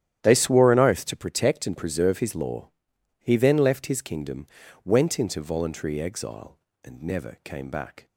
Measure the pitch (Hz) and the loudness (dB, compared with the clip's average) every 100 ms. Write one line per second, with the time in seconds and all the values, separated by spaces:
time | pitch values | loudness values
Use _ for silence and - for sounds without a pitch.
0 | _ _ 107 123 - 127 127 120 131 90 | _ _ 4 4 4 6 6 6 4 2
1 | - - 90 - 120 - - 87 85 76 | -6 -8 -8 0 0 0 -6 -6 -6 0
2 | 90 92 110 82 65 60 - _ _ _ | 0 0 -4 -4 -6 -8 -12 _ _ _
3 | _ _ - 120 131 151 135 131 - 131 | _ _ 0 4 4 4 2 0 -6 -8
4 | - 78 71 67 73 - - - 90 117 | -6 -8 -8 -12 -14 -20 -20 -16 2 2
5 | 165 - 104 - 76 80 82 78 78 76 | 2 -2 -4 -4 -6 -4 -4 -4 -6 -4
6 | 85 107 55 53 - _ _ _ - 62 | -6 -8 -12 -12 -16 _ _ _ -20 -12
7 | 80 92 58 - - 71 67 73 62 - | -6 -6 -8 -16 -12 -12 -8 -8 -10 -16
8 | _ | _